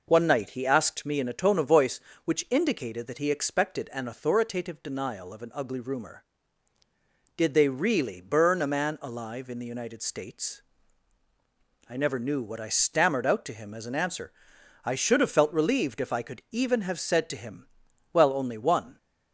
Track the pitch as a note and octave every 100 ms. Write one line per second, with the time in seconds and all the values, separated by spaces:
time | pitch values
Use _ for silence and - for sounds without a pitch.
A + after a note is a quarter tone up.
0 | - E3 E3 C3 G2 B2+ B2+ C#3+ - -
1 | C#3+ D3 B2 A#2+ F#3+ G3 C3 D#3 C3 -
2 | - - - D#3 - C4 E4 - A#2+ A2+
3 | A#2+ B2 D3 C#3+ - - G3+ - A2 C3+
4 | B2 A2+ D3 G#3 A3 F#3 F3+ D#3 - C3+
5 | C3+ G2+ F2+ G#2+ A#2 C#3+ C3 C3 A#2+ C3
6 | F#2 - _ _ _ _ _ _ _ _
7 | _ _ _ - E3 C#3+ C#3 C3 G3+ G#3
8 | B2 F2+ F#2 D3 E3+ F3+ C#3+ C#3+ D3 D#3
9 | C3+ A#2 A2+ A#2+ B2+ A#2+ A#2+ A#2+ A#2 A2
10 | - - F#2+ - - - _ _ _ _
11 | _ _ _ _ _ _ _ _ _ B2+
12 | C#3+ B2+ B2 C#3+ G#2+ A2 A2 - - D#3
13 | F3 C3+ A#2+ G3+ - A2 G#2 A2 A2 C3+
14 | F3 - E2+ _ - - - _ - C3
15 | - C4 C#4 - D3+ E3 D#3+ C4+ D3+ -
16 | B2+ A#2+ A#2+ B2 _ A3+ B3+ A#3+ F#3 E3+
17 | - E3+ D#3+ B2 A#2 G2 - _ _ _
18 | _ E3+ D3 C3+ B2+ A2 C3 E3 F2+ -
19 | _ _ _